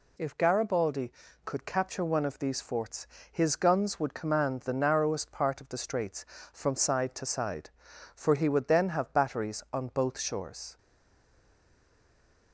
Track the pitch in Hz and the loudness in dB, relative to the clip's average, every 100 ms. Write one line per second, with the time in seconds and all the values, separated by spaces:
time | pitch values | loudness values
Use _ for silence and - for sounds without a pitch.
0 | _ - 156 - 170 196 214 175 160 139 | _ -8 -8 2 2 4 2 2 2 0
1 | 123 - - - - 139 - 190 185 - | -6 -10 -20 -16 -8 -8 -2 -2 -2 -2
2 | 165 160 143 - 139 131 - 120 110 - | 0 0 0 -2 -4 -4 -4 -4 -4 -10
3 | - - - - 160 - 180 185 202 - | -14 -20 -12 0 0 4 4 4 0 -2
4 | 151 - 160 156 139 131 - 131 143 156 | -4 -4 0 2 2 -2 -2 0 2 4
5 | 151 156 - - 139 135 135 131 - 127 | 2 0 -6 -2 -2 -2 -8 -8 -4 -4
6 | 104 - - - - - - 131 - 131 | -4 -8 -14 -20 -20 -4 -2 0 2 2
7 | 131 - 131 - 113 82 - _ - - | 0 -4 -4 -2 -2 -4 -10 _ -20 -20
8 | - - - 143 156 143 123 165 185 160 | -20 -4 2 4 4 2 4 2 4 -2
9 | 127 147 135 123 107 107 - 135 127 135 | 0 2 2 0 -4 -6 -6 -6 -2 0
10 | 131 - - 110 85 - - - _ _ | 0 -2 -6 -4 -6 -12 -16 -16 _ _
11 | _ _ _ _ _ _ _ _ _ _ | _ _ _ _ _ _ _ _ _ _
12 | _ _ _ _ _ | _ _ _ _ _